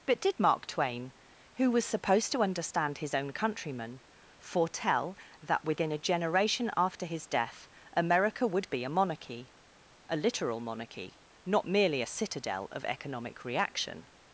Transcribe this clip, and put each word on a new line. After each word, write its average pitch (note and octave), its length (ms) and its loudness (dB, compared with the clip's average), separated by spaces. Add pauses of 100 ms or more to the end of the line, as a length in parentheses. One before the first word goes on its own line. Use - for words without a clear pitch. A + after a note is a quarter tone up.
But A#3+ 160 2
did F#4+ 200 2
Mark F3 260 4
Twain, B2+ 460 -2 (440)
who B3+ 140 4
was A#3 140 4
supposed - 480 2
to B3+ 100 2
understand E3+ 560 0
his D3 160 -4
own C#3 180 0
countrymen, C3 680 -4 (360)
foretell E3 800 0 (240)
that D3+ 240 0
within D#3 260 0
a D3+ 60 -2
generation F3+ 800 0
after F3+ 280 0
his D#3+ 220 -6
death A#2 420 -2 (260)
America F3+ 520 4
would G3 240 0
be B2 140 -2
a C3 60 -4
monarchy, D3+ 600 -2 (580)
a - 80 -2
literal D3+ 440 0
monarchy, A2+ 580 -10 (260)
not F#3+ 220 2
merely F3 360 2
a A#2 60 0
citadel G#2+ 680 -6
of C#3 140 -8
economic A#2+ 600 -8
reaction? - 640 -4 (240)